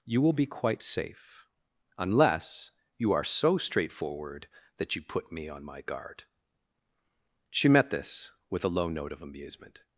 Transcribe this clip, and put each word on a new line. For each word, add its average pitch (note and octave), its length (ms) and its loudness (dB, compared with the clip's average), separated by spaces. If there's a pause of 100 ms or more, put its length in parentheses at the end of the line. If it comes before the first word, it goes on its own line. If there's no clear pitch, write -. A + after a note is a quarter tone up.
"You A#2 180 2
will D#3+ 120 6
be C#3 140 2
quite - 360 -2
safe, - 640 -6 (500)
unless G2 720 2 (260)
you A2 140 2
are D2+ 140 4
so F3 320 2
straightforward D2 880 -4 (300)
that - 180 -4
you E2 60 -8
put - 300 -4
me D#2+ 180 -8
on C#2+ 140 -12
my C#2 180 -12
guard." - 420 -10 (1300)
She - 160 2
met C#3 240 8
this - 400 -6 (180)
with F#2 140 -2
a F2+ 120 0
low F2 140 0
note D2 240 -6
of C#2+ 80 -14
amusement. C#2+ 600 -14 (160)